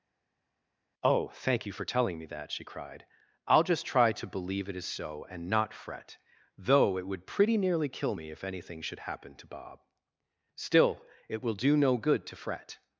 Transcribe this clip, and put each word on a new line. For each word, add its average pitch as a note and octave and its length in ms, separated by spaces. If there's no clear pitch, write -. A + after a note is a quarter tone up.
"Oh, A#2 260
thank - 380
you G2 60
for - 120
telling A2 340
me D#2+ 80
that!" D2+ 240
she - 140
cried. D2 420
"I'll C3+ 160
just E3 220
try A#2+ 280
to G#2+ 140
believe F#2+ 420
it F2+ 80
is F2+ 100
so D2+ 400
and F2 240
not A2 240
fret, - 440
though G#2+ 400
it F#2 100
would F#2+ 200
pretty G#3+ 300
nearly F3 320
kill B2+ 260
me D#2+ 180
if D#2 140
anything F2+ 380
should - 180
happen D2 360
to - 120
Bob. C2 320
Still, D3 460
it A2 140
will A2+ 140
do C#3+ 200
no C3+ 220
good A#2+ 300
to - 80
fret." - 460